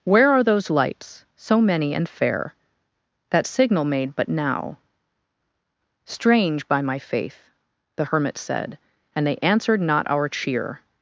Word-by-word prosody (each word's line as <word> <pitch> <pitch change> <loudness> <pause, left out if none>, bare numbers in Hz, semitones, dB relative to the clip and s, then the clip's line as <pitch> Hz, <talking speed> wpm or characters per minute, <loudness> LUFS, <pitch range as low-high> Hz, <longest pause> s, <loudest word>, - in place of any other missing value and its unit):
Where 220 +9 +7
are 265 -2 +5
those 210 -4 +2
lights - - -2
so 220 0 +2
many 165 -9 +2
and 170 +2 -2
fair, - - -2 0.7
That - - +2
signal 225 - +2
made 135 -1 -2
but - - -2
now?" 150 -3 -3 1.3
"Strange, 195 - +2
by 140 -1 +2
my 135 -1 -3
faith!" 135 - -7 0.5
the 155 -2 -2
Hermit 150 -1 -1
said - - -6 0.4
"And 150 -1 0
they 145 - -1
answered 215 +4 +2
not 150 -4 +1
our 145 +1 +1
cheer! 135 -3 -4
155 Hz, 140 wpm, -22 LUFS, 145-220 Hz, 1.3 s, Where